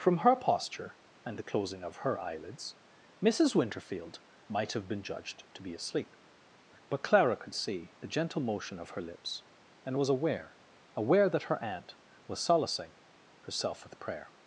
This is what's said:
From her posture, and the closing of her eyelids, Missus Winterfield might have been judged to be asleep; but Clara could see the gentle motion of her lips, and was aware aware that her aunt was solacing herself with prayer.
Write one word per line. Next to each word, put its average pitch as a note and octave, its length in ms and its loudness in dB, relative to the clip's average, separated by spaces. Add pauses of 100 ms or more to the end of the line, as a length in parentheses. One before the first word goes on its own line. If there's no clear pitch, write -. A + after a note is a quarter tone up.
From F3+ 240 6
her B3 100 10
posture, - 600 -2 (260)
and A2 140 -8
the G#2 80 -10
closing F#2+ 380 -2
of E2+ 140 -8
her - 220 -2
eyelids, E2+ 580 -8 (440)
Missus A#3 340 4
Winterfield G2 680 -2 (260)
might G#2+ 240 -2
have G2+ 160 -4
been G2+ 160 -4
judged - 400 -10 (120)
to - 60 -14
be F2+ 120 -8
asleep; - 420 -6 (760)
but C#3 140 -2
Clara D#3 320 6
could - 180 -12
see F2+ 460 -6
the A#2+ 80 -10
gentle D#3+ 340 -2
motion G2+ 380 -2
of E2+ 120 -12
her - 100 -6
lips, - 420 -10 (420)
and C3 140 -2
was C#3 120 2
aware C3 480 0 (380)
aware E3 340 6
that - 200 -2
her E3 140 2
aunt F#2 320 -8 (320)
was G2 120 -6
solacing B2 540 2 (480)
herself - 420 -4
with - 140 -18
prayer. D#2 320 -8 (160)